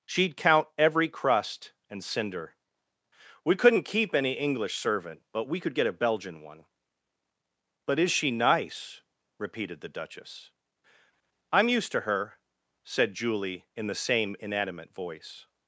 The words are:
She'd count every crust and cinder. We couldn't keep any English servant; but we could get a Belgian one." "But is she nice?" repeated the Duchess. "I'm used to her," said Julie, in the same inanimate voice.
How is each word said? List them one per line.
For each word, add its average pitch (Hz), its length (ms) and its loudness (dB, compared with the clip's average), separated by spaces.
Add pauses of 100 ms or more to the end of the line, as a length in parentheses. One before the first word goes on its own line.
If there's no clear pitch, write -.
She'd 180 300 0
count 156 320 6 (100)
every 160 300 4
crust - 640 0 (160)
and 101 140 -10
cinder. 92 520 -6 (880)
We 202 120 4
couldn't 233 280 6
keep 214 300 -2
any 135 200 2
English 123 440 -2
servant; 87 440 -2 (100)
but 110 160 -4
we 165 120 -4
could 175 160 -4
get 131 120 2
a 98 60 0
Belgian 95 480 -2
one." 76 240 -20 (1200)
"But 139 140 0
is 165 120 2
she 143 200 0
nice?" 117 680 0 (360)
repeated 95 440 -8
the 85 80 -10
Duchess. - 600 -12 (1000)
"I'm 208 180 4
used 247 240 0
to 120 80 0
her," 104 380 -2 (440)
said 113 300 0
Julie, 98 600 -2
in 110 120 -6
the 98 80 -4
same 110 460 -2
inanimate 98 540 -6
voice. 87 520 -10 (220)